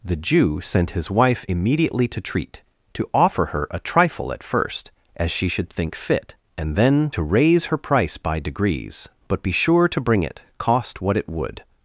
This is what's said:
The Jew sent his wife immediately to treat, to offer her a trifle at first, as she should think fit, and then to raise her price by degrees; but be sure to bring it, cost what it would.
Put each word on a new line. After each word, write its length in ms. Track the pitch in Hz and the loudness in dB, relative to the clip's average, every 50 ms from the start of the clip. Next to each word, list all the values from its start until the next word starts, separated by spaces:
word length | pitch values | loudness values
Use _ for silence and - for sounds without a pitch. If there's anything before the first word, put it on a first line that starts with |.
| - | -2
The 120 | 90 87 | -4 -4
Jew 460 | 76 80 - 147 175 131 80 76 78 | -4 -2 2 4 4 4 4 0 -2
sent 360 | - - - 101 87 82 - | -6 0 0 0 0 2 -2
his 140 | 90 80 - | -6 -4 0
wife 340 | 95 107 123 127 123 - - 95 | 2 2 2 2 2 -2 -2 -4
immediately 580 | 90 87 87 113 143 156 165 - - 120 123 117 | -2 0 2 0 2 2 0 0 2 0 -2 0
to 120 | - 110 | -2 -8
treat, 420 | - - - 90 65 _ - - _ _ _ _ _ _ _ | -10 -4 -4 -4 -4 _ -12 -20 _ _ _ _ _ _ _
to 140 | - 110 - | -6 -4 -2
offer 340 | - 127 160 190 - - 82 | 2 2 2 2 2 0 -2
her 200 | - - 73 73 - | 0 0 -4 -4 -4
a 80 | - 82 | -6 -8
trifle 520 | _ - - 165 180 165 - - - 65 | _ 0 2 2 2 2 0 -6 -6 -6
at 120 | - - - | -6 -8 -6
first, 480 | - - 117 - - - - - - _ _ _ _ _ | -2 -2 -2 -2 -2 -6 -10 -12 -12 _ _ _ _ _
as 160 | - 85 82 | -2 -2 -2
she 160 | - - 95 87 | 0 0 0 0
should 220 | - - 87 - | 0 -2 -4 -4
think 260 | - - 87 78 - | -4 -4 -4 -4 -6
fit, 400 | - - - 156 - - - - _ _ _ _ | -10 -2 -2 -2 -2 -2 -8 -20 _ _ _ _
and 200 | - 80 78 76 | -6 -4 -2 2
then 340 | 92 117 135 143 147 151 147 | 4 4 4 4 4 2 0
to 100 | - - | -2 -4
raise 440 | 78 73 90 113 147 160 170 170 - | -2 2 4 4 6 6 4 2 2
her 120 | - - | 0 -4
price 400 | - - - 143 127 95 - - | -6 -2 0 2 2 2 0 -4
by 220 | - - 80 80 80 | -6 -4 -4 -4 -2
degrees; 680 | 73 78 69 - 101 101 80 65 53 50 - - - - _ _ _ _ | -4 -6 -2 0 0 0 0 -2 -4 -8 -10 -12 -12 -14 _ _ _ _
but 120 | 98 - | -4 -2
be 100 | - 98 | -2 -2
sure 360 | 90 - - - 165 175 175 | -2 0 2 4 4 4 4
to 140 | 170 - 151 | 2 0 -2
bring 200 | 123 117 113 101 | 0 2 2 2
it, 200 | 82 69 - - - _ _ | 2 -2 -6 -14 -20 _ _
cost 420 | _ - - 117 127 117 - - - | _ 0 0 0 0 0 -6 -10 -4
what 160 | 92 98 101 | -2 0 0
it 140 | 107 - - | 0 -2 -4
would. 340 | 82 82 67 - 52 - - _ _ _ | -6 -4 -6 -6 -8 -14 -20 _ _ _